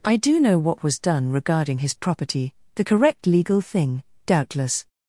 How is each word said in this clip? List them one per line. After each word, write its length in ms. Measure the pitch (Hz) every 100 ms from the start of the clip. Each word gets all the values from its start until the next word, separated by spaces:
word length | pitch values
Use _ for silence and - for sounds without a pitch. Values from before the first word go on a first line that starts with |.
I 140 | 214 226
do 220 | 277 320
know 180 | 262 175
what 240 | 156 -
was 160 | 151 -
done 320 | 180 151 127
regarding 480 | 139 139 160 143 131
his 160 | 139
property, 600 | - - 175 143 139 131 _ -
the 120 | -
correct 420 | 196 214 294 - 185
legal 340 | 175 170 202
thing, 420 | - 196 139 127 - - -
doubtless. 600 | 175 131 139 131 - - _